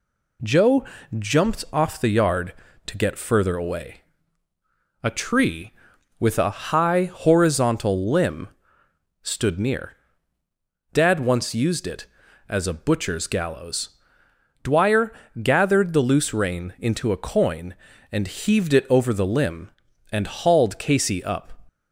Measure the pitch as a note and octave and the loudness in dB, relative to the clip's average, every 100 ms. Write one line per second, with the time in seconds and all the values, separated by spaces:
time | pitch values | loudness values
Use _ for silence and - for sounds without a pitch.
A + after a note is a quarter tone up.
0 | _ _ _ _ A2 D3 A3 C4+ - - | _ _ _ _ 0 4 4 2 -2 -20
1 | - A2+ G#2 C#3+ G#3+ - - D3+ D#3 - | -10 -8 0 2 2 -4 -6 -2 -4 -2
2 | A#2+ G#2+ G2 F2+ F2+ - - _ - G2 | 0 2 2 0 -6 -14 -20 _ -14 -4
3 | G2+ - - A2+ F#2 F2 F2 E2+ C#2 - | -4 -4 0 2 2 -2 -4 -6 -10 -20
4 | _ _ _ _ _ _ _ _ _ _ | _ _ _ _ _ _ _ _ _ _
5 | A2+ - - B3 B3+ D#2+ F2 _ _ _ | -8 -6 -2 0 0 -2 -16 _ _ _
6 | _ _ A2 G#2+ F#2 - - D#3 E3+ F3+ | _ _ 0 2 0 -2 -2 0 2 0
7 | F#3 - D#3+ E3 E3+ C#3 A#2+ A2+ G#2+ F#2+ | -2 0 4 6 4 2 0 0 0 0
8 | G2 E3 C3 D#2 - _ _ _ _ _ | 0 0 0 -4 -14 _ _ _ _ _
9 | _ _ - - A2+ F2 A#2+ A2 - _ | _ _ -12 -2 -2 0 -4 -4 -10 _
10 | _ _ _ _ _ _ _ _ _ C#3+ | _ _ _ _ _ _ _ _ _ 2
11 | E3 F3+ B2 B2 - A#2 D#3 F3 F2+ D#2 | 2 2 2 0 0 -2 -2 -2 -8 -12
12 | - _ _ _ _ G#2 F2+ D#2+ - D#3+ | -18 _ _ _ _ -4 -4 -4 -2 -2
13 | - E2+ - G2 E2+ D#2+ E2+ - - _ | -2 -6 -4 -4 -6 -10 -10 -10 -10 _
14 | _ _ _ _ _ _ - D3+ G3 A3 | _ _ _ _ _ _ 0 2 4 2
15 | A3+ - - A#2 A2 D3+ F#3+ G3 F#3+ D#3 | 0 -8 -16 -4 0 2 4 2 4 2
16 | B2 C#3 - G#2+ F#2+ F2 F2+ - A2+ G#2+ | 4 2 2 -2 -2 -2 -8 -4 -4 -2
17 | A2+ F#2+ - G#3+ C#3 D#2+ F2 - - - | -2 -2 -2 0 0 -2 -12 -16 -20 -20
18 | _ G#2 F#2+ - - G#3+ E3+ C3+ - C3 | _ -4 -4 -4 0 2 4 2 6 2
19 | B2 G2+ F#2 A#2+ A2+ E2 - _ _ _ | 2 0 0 0 -2 -4 -16 _ _ _
20 | _ G#2+ G2 - E3+ E3+ A2+ - - C3 | _ -6 -4 -2 2 4 2 -2 -2 0
21 | - F#2 G2+ F#2 - - - _ _ | 0 -4 -4 -8 -10 -20 -20 _ _